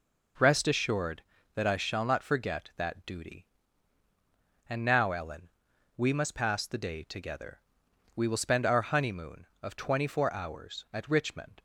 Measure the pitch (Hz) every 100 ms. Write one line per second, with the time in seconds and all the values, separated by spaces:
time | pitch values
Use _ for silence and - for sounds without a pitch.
0 | _ _ _ - 131 147 151 143 - 104
1 | 85 80 _ _ _ - 104 98 - 110
2 | 113 131 - 143 107 78 - - 85 92
3 | - 90 82 95 _ _ _ _ _ _
4 | _ _ _ _ _ _ - 117 117 123
5 | 107 87 80 76 90 _ _ _ _ -
6 | 123 143 147 - 113 104 - 117 98 80
7 | - 101 85 71 - - _ _ _ _
8 | _ - 113 110 - 123 113 120 - 147
9 | 131 92 80 73 - _ 98 - - 135
10 | 143 - 139 101 87 92 - - - 107
11 | 135 151 - - - -